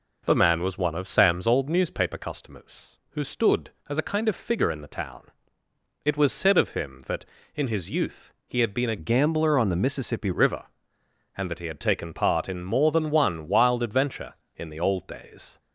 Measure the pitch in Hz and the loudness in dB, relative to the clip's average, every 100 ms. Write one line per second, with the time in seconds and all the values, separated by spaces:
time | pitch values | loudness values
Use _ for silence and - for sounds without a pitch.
0 | _ _ - 147 90 85 92 95 87 82 | _ _ 0 4 4 4 0 0 -2 -2
1 | 95 - 95 90 110 127 135 170 175 - | -2 4 4 4 2 0 2 0 0 -2
2 | 90 82 - 78 - 71 - - - _ | -4 -2 -6 -8 -12 -18 -16 -18 -18 _
3 | _ 151 143 - 220 101 76 _ - 147 | _ -8 -6 0 2 2 -2 _ -6 -4
4 | - 208 226 - - 226 92 76 76 - | -2 -2 -2 -4 -4 0 0 -2 -8 -8
5 | 71 62 - _ _ _ _ _ _ _ | -8 -10 -20 _ _ _ _ _ _ _
6 | 147 147 147 - 196 185 120 90 71 67 | -4 2 2 4 4 4 2 -4 -6 -10
7 | - 87 - - _ - 131 107 85 147 | -6 -6 -6 -20 _ -4 -2 -2 -2 -2
8 | 151 - - _ _ 123 113 101 120 107 | -2 -6 -20 _ _ -2 0 0 -2 -4
9 | 80 120 151 156 156 143 104 87 127 - | 0 2 2 2 2 2 2 2 0 -2
10 | 120 110 98 87 123 78 - _ _ _ | -4 -2 -2 2 2 0 -10 _ _ _
11 | _ _ _ - 95 85 85 78 113 98 | _ _ _ -8 -6 -4 -6 -2 0 0
12 | 85 - 101 82 87 90 90 117 156 156 | -2 0 2 2 -2 -6 -2 2 2 2
13 | 156 151 120 82 78 104 123 123 117 127 | 2 2 2 0 0 4 4 2 0 0
14 | 143 - 65 _ _ - 82 76 92 95 | 0 -4 -12 _ _ -10 -8 0 0 0
15 | - - - 101 - - _ | -4 -14 -14 -14 -14 -16 _